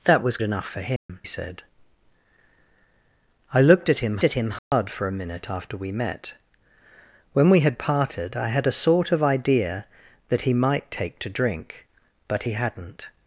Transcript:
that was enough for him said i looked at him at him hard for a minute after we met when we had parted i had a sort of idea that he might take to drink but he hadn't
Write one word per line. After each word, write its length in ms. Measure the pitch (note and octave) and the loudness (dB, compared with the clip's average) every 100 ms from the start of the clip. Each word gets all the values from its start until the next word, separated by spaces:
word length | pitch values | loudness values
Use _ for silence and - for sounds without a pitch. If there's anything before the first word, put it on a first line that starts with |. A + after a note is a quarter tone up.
that 180 | - D3+ | 4 4
was 140 | A#2+ - | 2 -2
enough 240 | G#2+ G2+ - | -2 -4 -6
for 140 | - | -12
him 400 | F#2 C3 - F2+ | -6 -6 -8 -10
said 380 | - - E2+ F2+ _ _ _ _ _ _ _ _ _ _ _ _ _ _ _ _ _ _ _ | -6 -6 -8 -12 _ _ _ _ _ _ _ _ _ _ _ _ _ _ _ _ _ _ _
i 80 | C3 | 4
looked 260 | C#3 F3+ - | 8 6 6
at 120 | D3 | 0
him 180 | A2 G#2 | 0 0
at 120 | G#2 | 0
him 160 | C3 A2+ | 0 -4
hard 400 | G#2 _ B2+ G2 | -6 _ 0 0
for 180 | - G2 | -6 -4
a 100 | F#2+ | -4
minute 320 | F2 F2 - | -8 -10 -8
after 260 | F#2 - F#2+ | -8 -8 -10
we 160 | F#2+ | -6
met 420 | G#2 A2+ - - - _ _ _ _ _ - - _ _ | -4 -4 -6 -12 -18 _ _ _ _ _ -20 -20 _ _
when 180 | C#3+ D#3+ | 2 6
we 100 | F#3+ | 6
had 180 | C#3 A#2+ | 4 0
parted 580 | - C#3+ C3+ - F2 B2 | -2 0 -2 -4 -8 -4
i 120 | A2+ | -2
had 180 | C3 B2+ | 0 0
a 160 | - | 2
sort 300 | - F3 E3+ | 2 2 2
of 120 | E3 | 0
idea 600 | D3 C3 C3 C3 F2+ F#2 - _ - _ _ | 2 0 2 2 2 -6 -10 _ -20 _ _
that 140 | A#2+ | -2
he 120 | C3 | 0
might 360 | B2 C3 C#3+ - | 2 2 0 -4
take 300 | - F2 - | -6 -6 -6
to 100 | G#2 | -10
drink 560 | G2 B2 E2 - - _ _ _ _ - | -2 -2 -2 -10 -20 _ _ _ _ -6
but 160 | G#2 | -4
he 120 | A#2+ | -2
hadn't 560 | G#2+ A#2+ - E2 - - _ | -4 -4 -6 -16 -16 -20 _